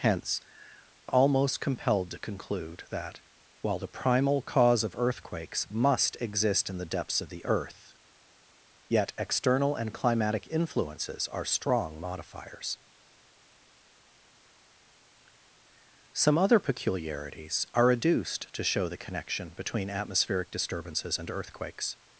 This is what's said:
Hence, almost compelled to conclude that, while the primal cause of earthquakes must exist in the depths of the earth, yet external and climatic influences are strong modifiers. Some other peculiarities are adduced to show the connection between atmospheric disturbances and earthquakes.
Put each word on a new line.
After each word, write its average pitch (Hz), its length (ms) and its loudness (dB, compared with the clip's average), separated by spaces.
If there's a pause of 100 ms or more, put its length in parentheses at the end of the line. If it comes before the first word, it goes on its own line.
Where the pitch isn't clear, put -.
Hence, - 400 2 (640)
almost 135 560 4
compelled 107 500 0
to - 160 -10
conclude 92 640 -6
that, 85 320 -8 (400)
while 98 180 -2
the 95 140 -8
primal 135 480 2
cause 120 420 6
of 110 140 -2
earthquakes 110 720 -4
must 120 500 2
exist 104 500 0
in 95 100 -4
the 85 120 -6
depths - 300 -2
of 82 80 -8
the 85 160 -10
earth, - 480 -2 (960)
yet 107 300 2
external 135 580 0
and 113 160 -2
climatic 110 560 2
influences 92 800 -2
are 92 160 -4
strong 90 560 0
modifiers. - 800 -8 (3250)
Some 151 240 4
other 202 220 6
peculiarities 78 1120 -4
are 120 180 6
adduced 123 640 0
to 101 100 -4
show 92 240 0
the 85 160 -8
connection 85 460 -6
between 98 400 -4
atmospheric 98 600 0
disturbances 85 680 -4
and 85 120 -6
earthquakes. - 680 -8 (220)